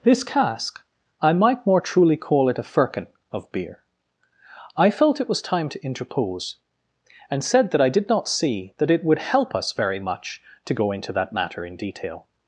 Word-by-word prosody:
This 250 +1 +5
cask 240 - -1 0.4
I 155 +1 +5
might 235 +5 +3
more 190 -3 +5
truly 170 -4 +4
call 140 -3 +2
it 125 - 0
a - - -4
firkin - - -1 0.3
of - - -9
beer" - - -8 0.9
I 200 - +7
felt 295 +5 +3
it 255 - -2
was 210 - -1
time 170 -4 -2
to 145 - -11
interpose, 125 -7 -5 0.7
and 140 -1 -3
said 250 - +3
that 155 - +3
I 135 - +6
did 205 +9 0
not 220 -4 +1
see 100 - -2
that 150 +2 +3
it 165 0 +2
would 155 -2 +3
help 260 +10 0
us - - -2
very 95 0 -2
much 95 -1 -7 0.3
to - - -1
go 105 -2 0
into 100 0 -7
that - - -2
matter 85 - -4
in 85 +1 -12
detail. 95 +1 -10
155 Hz, 190 wpm, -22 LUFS, -, 0.9 s, I